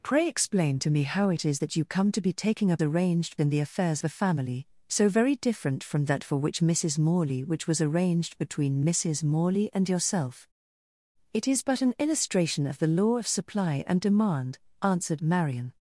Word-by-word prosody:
Pray 305 +6 +2
explain 175 - +1
to 155 - -1
me 150 -1 +2
how 190 +8 +1
it 165 -3 -1
is 145 -2 0
that 155 +1 -4
you 160 - +1
come 190 +6 +1
to 220 - -1
be 185 -2 0
taking 210 0 0
a 165 - +2
arranged 170 +1 0
in 145 -2 +3
the 150 0 +1
affairs 155 +1 -1
the 160 - -2
family 140 -7 -2 0.2
so 210 -1 +4
very 230 +7 +3
different 210 - -3
from 150 -2 -2
that 140 -1 -1
for 145 - -2
which 155 +5 -2
Missus 165 -1 +2
Morley 155 -5 +1
which 160 +3 -4
was 165 -1 +1
arranged 170 +2 0
between 140 -2 -1
Missus 165 -3 +1
Morley 175 +7 +1
and 190 -2 0
yourself." 175 - -1 0.9
"It 220 0 -1
is 270 -2 +2
but 265 -1 -1
an 255 -2 +3
illustration 190 - +1
of 140 0 -7
the 160 - +1
law 205 +9 +3
of 230 - -5
supply 185 -8 -1
and 180 +1 +1
demand," 180 -11 +1 0.2
answered 180 -5 0
Marion. 150 -7 -1
170 Hz, 190 wpm, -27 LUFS, 150-200 Hz, 0.9 s, so